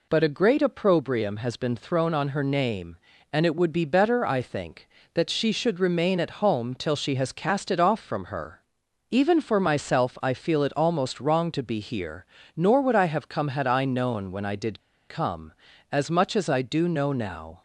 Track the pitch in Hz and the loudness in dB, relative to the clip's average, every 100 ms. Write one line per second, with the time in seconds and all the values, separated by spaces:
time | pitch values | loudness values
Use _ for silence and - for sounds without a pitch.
0 | _ 156 156 139 196 285 277 - 208 170 | _ 2 2 4 2 4 2 2 4 4
1 | 131 120 101 104 127 - 123 117 - 170 | 2 -2 -2 -2 -6 -4 -4 -4 -2 0
2 | 165 156 143 147 139 139 127 101 85 82 | 0 0 -2 -2 0 0 0 -4 -8 -16
3 | _ _ _ 151 170 156 175 160 160 180 | _ _ _ 0 0 2 0 0 2 4
4 | 214 247 214 131 - 107 82 - - _ | 4 2 0 -2 -2 -8 -8 -14 -20 _
5 | _ - 165 - 226 190 247 175 185 170 | _ -2 0 0 0 0 -2 0 0 2
6 | 175 185 151 - 208 139 117 127 165 147 | 0 0 -2 0 2 2 -2 -4 -2 -2
7 | - 131 131 - 151 196 - 175 175 214 | -2 -2 -2 -4 -4 -4 -2 2 2 2
8 | - 107 90 92 73 - _ _ _ _ | -4 -8 -6 -8 -10 -14 _ _ _ _
9 | _ 240 277 339 - 208 180 147 - 139 | _ 0 4 2 2 2 2 0 2 2
10 | 123 - 131 127 - 151 139 - 165 165 | 2 0 -4 -2 0 0 0 0 0 0
11 | 131 - 131 160 170 147 120 110 104 110 | -4 -4 0 0 0 -4 -4 -6 -4 -6
12 | 82 85 - - - - 185 262 262 220 | -6 -10 -18 -20 -14 0 4 4 4 2
13 | 180 151 - 170 147 135 127 127 135 127 | 2 -2 -4 -4 -2 -2 0 2 2 0
14 | 127 110 95 95 101 104 113 95 _ _ | -2 -2 -6 -6 -4 -4 -6 -6 _ _
15 | _ - 139 82 78 _ - - _ 143 | _ -4 -4 -4 -12 _ -20 -20 _ -2
16 | 143 170 185 220 165 131 127 156 175 160 | 0 0 2 0 0 -2 0 0 0 0
17 | 143 135 101 82 80 87 | 0 -2 -4 -8 -14 -16